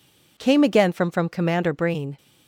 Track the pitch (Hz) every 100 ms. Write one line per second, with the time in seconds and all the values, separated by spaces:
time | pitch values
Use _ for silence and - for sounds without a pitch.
0 | _ _ _ _ 254 285 285 214 190 -
1 | 175 180 165 - 170 170 170 147 170 165
2 | 139 139 _ _